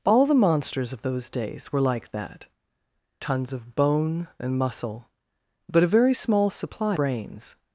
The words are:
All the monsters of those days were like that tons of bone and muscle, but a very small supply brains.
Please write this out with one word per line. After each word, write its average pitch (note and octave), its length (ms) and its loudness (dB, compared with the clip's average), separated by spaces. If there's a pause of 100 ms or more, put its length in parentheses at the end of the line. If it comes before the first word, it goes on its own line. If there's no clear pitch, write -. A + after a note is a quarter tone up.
All A#3+ 220 6
the C#4+ 80 2
monsters D3+ 600 2
of B2 100 -12
those B2+ 260 -4
days A#2 420 -8
were C#3 100 0
like B2+ 300 0
that - 360 -8 (720)
tons C3 340 -4
of A#2+ 220 -12
bone D#3 520 0 (120)
and C3 180 -2
muscle, B2 500 -4 (640)
but E3+ 140 4
a F3 40 4
very A#3+ 260 4
small G3+ 360 2
supply - 480 -4
brains. A#2 640 -4 (200)